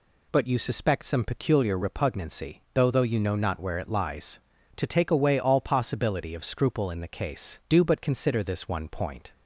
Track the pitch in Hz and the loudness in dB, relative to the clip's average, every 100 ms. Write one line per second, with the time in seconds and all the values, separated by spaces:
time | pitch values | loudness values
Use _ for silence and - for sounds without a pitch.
0 | _ _ _ 147 123 123 - - - 139 | _ _ _ 0 2 0 0 0 0 0
1 | - 131 - - - 151 113 92 95 - | 0 -2 -2 -4 2 2 4 0 -2 0
2 | 139 101 80 - 71 - _ 127 127 131 | 0 0 -6 -6 -8 -12 _ 2 4 4
3 | 123 113 104 104 104 92 90 87 - 107 | 2 2 2 2 0 -2 -4 -4 -2 -2
4 | 82 73 - - _ _ _ - - 170 | -2 -4 -6 -8 _ _ _ -6 0 0
5 | 170 151 143 139 131 135 - 139 117 110 | 2 2 4 2 4 2 2 0 0 0
6 | 113 92 80 82 - - 135 - 95 85 | -2 -2 -6 -8 -8 0 0 0 -4 -4
7 | 85 - 85 71 - - _ 165 165 156 | -8 -6 -6 -4 -6 -6 _ 4 4 0
8 | - 135 - 120 95 90 - 82 80 - | 0 0 0 0 -2 -4 -4 -6 -6 -6
9 | 80 71 - _ | -6 -8 -20 _